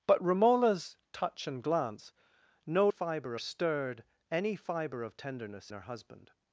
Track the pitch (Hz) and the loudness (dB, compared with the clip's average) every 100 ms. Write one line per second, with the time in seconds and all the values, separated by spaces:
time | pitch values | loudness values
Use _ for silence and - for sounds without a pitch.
0 | - - 180 185 226 247 240 190 - - | 4 4 4 6 6 8 4 2 -4 -18
1 | _ - 175 - - 131 139 165 123 107 | _ -6 -6 -4 -10 -6 0 0 0 -6
2 | - _ _ _ _ _ - 170 202 - | -20 _ _ _ _ _ -2 2 2 2
3 | 170 160 127 117 - - 170 147 135 120 | -4 -4 -6 -8 -8 -2 -2 0 -4 -8
4 | - _ _ 165 208 196 - 165 156 127 | -16 _ _ -4 -2 -6 -6 -6 -6 -6
5 | 113 - 139 131 107 101 - 104 101 117 | -8 -8 -10 -8 -10 -12 -14 -16 -12 -12
6 | - 107 - _ _ | -14 -20 -20 _ _